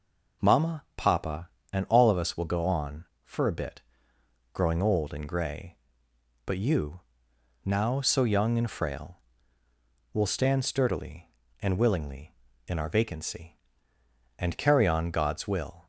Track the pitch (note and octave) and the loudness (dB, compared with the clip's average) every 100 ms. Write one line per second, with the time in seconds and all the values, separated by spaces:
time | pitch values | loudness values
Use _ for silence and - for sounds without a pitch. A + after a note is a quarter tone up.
0 | _ _ _ _ G2+ B2+ E3 D#3+ _ - | _ _ _ _ 4 4 2 -4 _ -2
1 | G#2 F2 D#2+ D2+ F2 _ _ F#2+ F#2+ A#2+ | 2 2 0 -8 -10 _ _ -4 4 6
2 | A#2+ F#2 E2+ - E2 F2 E2+ E2+ D2 D2 | 6 4 -2 -4 -2 -2 0 -2 -4 -10
3 | - _ _ - B2+ E2 C2+ - _ _ | -16 _ _ -2 -2 -2 -8 -10 _ _
4 | _ _ _ _ _ - E2+ E2 G2+ F2+ | _ _ _ _ _ 0 0 2 2 0
5 | D2 D2 D2+ E2+ D#2 D2+ E2 _ _ _ | -2 -6 -4 -4 -4 -6 -12 _ _ _
6 | _ _ _ _ - F#2 A2+ D3 D2+ E2 | _ _ _ _ -6 -2 0 0 -2 -8
7 | _ _ _ _ _ _ F#2+ G2+ A2 C3+ | _ _ _ _ _ _ -2 0 0 0
8 | C3+ - B2 G2+ A2 A#2 A#2 - D2+ C#2 | 0 2 2 4 2 0 -2 -2 -4 -4
9 | D#2+ F2+ _ _ _ _ _ _ _ _ | -10 -16 _ _ _ _ _ _ _ _
10 | _ A2 G#2 - C3 C3+ B2+ - B2+ F2 | _ -2 -2 0 2 2 0 0 0 0
11 | D2+ D#2+ - _ _ _ G2+ F#2+ A#2 F#2 | -6 -14 -20 _ _ _ -2 2 2 2
12 | D2 C2+ C#2+ _ _ _ - E2+ D#2 G2+ | -4 -10 -16 _ _ _ -6 -4 0 0
13 | A#2 D#2+ - - E2 _ _ _ _ _ | -2 -6 -10 -12 -16 _ _ _ _ _
14 | _ _ _ - F2 - C#3+ C#3+ F#2+ D#2+ | _ _ _ -4 -4 0 2 4 4 2
15 | E2+ E2+ D2+ D2+ - F#2+ C#2+ - | 0 -2 -2 -2 -4 -4 -4 -12